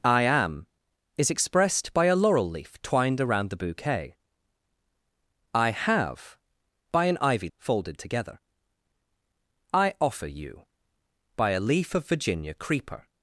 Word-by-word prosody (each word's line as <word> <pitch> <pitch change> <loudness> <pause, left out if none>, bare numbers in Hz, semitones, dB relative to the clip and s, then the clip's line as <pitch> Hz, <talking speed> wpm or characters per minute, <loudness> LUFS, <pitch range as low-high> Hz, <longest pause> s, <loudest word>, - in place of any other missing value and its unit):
"I 120 0 +5
am," 90 - +2 0.5
is - - +3
expressed 185 0 +2
by 170 0 +4
a 180 +1 +5
laurel 195 - +3
leaf 80 -3 -13
twined 130 +1 +1
around 100 -6 0
the - - -8
bouquet. 85 -2 -5 1.4
"I 115 0 +3
have," 220 - -1 0.5
by 170 +1 +3
an 180 -1 +2
ivy 115 -11 +1
folded - - -3
together. - - -6 1.3
"I 195 +2 +3
offer 145 - -1
you," 75 0 -14 0.7
by 105 -3 +2
a 95 - 0
leaf 155 - 0
of 175 - -2
Virginia 80 - -2
creeper. - - -5
125 Hz, 125 wpm, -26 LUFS, -, 1.4 s, I